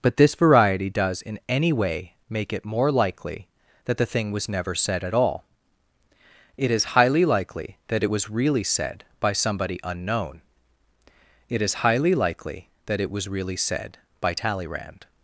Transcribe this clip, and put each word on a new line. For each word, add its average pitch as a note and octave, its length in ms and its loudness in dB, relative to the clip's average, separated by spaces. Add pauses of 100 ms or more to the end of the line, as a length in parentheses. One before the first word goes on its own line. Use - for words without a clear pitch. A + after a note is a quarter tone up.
But B2 160 2
this D3 180 6
variety G#2 540 6
does F#2+ 320 -2
in G#2+ 260 -10
any D3 240 0
way F2+ 420 -2 (160)
make G#2+ 240 -4
it G2 120 -6
more A#2 260 0
likely G2 560 -2 (380)
that B2 120 -2
the A#2+ 80 2
thing G#2+ 260 -4
was G#2 160 -4
never F#2 260 -4
said F2+ 300 -2
at F#2 100 -4
all. A2+ 300 0 (1120)
It B2+ 160 0
is - 240 0
highly C3+ 300 6
likely G2 520 -2 (100)
that A2 160 0
it G#2 80 2
was G#2 200 -2
really A#2+ 340 0
said - 420 -4 (160)
by G#2 120 2
somebody F#2+ 500 -2
unknown. F2+ 580 -6 (1080)
It A#2 120 -2
is G#2 140 0
highly C3+ 400 2
likely F2 540 -4 (180)
that G#2 140 -2
it G2 100 -2
was G2 180 -6
really F#2+ 280 -6
said - 420 -6 (220)
by F2 140 0
Talleyrand. F2+ 760 -6 (160)